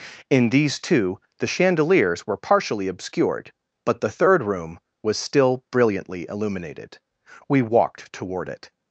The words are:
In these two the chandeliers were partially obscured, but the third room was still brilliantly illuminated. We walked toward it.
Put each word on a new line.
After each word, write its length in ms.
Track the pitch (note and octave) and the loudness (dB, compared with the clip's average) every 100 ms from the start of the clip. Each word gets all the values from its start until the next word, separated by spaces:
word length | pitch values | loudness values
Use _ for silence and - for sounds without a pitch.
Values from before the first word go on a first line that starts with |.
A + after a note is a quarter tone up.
| - - _ | -20 -20 _
In 180 | C3 A#2+ | 4 4
these 300 | C3+ D3+ - | 4 2 -2
two 400 | - D#3 F#2 F#2+ _ _ | 0 2 2 -4 _ _
the 80 | |
chandeliers 800 | - - F#3 E3+ D3+ F#3+ F#2+ E2+ - | -6 0 2 2 2 2 2 -2 -6
were 120 | G2 | -8
partially 500 | - G2+ - A2 F#2+ | 0 0 0 -6 -6
obscured, 640 | F#2 - - A#2 B1 - _ _ _ | -8 -8 -2 -2 -2 -10 _ _ _
but 160 | - A#2+ | -4 -2
the 100 | G#2+ | -4
third 360 | - F3+ F#3 | 0 2 2
room 360 | G#2 F#2+ E2 E2 _ _ | 0 -6 -8 -14 _ _
was 160 | G#2+ G#2 | -4 -4
still 460 | - D3 C3 B2+ _ | 0 2 2 0 _
brilliantly 560 | B2 A#2 G2 - F2+ - | 2 2 0 -6 -10 -8
illuminated. 720 | G#2 G#2+ F#2+ E2 C2+ G#1+ - _ _ _ - _ | -6 -6 -6 -10 -14 -18 -20 _ _ _ -20 _
We 140 | C#3 | 0
walked 500 | A#2 A2+ E2+ - - | 4 2 2 -4 -20
toward 360 | - F#2+ F#2 D#2+ | -12 -8 -8 -8
it. 200 | - - _ _ | -12 -16 _ _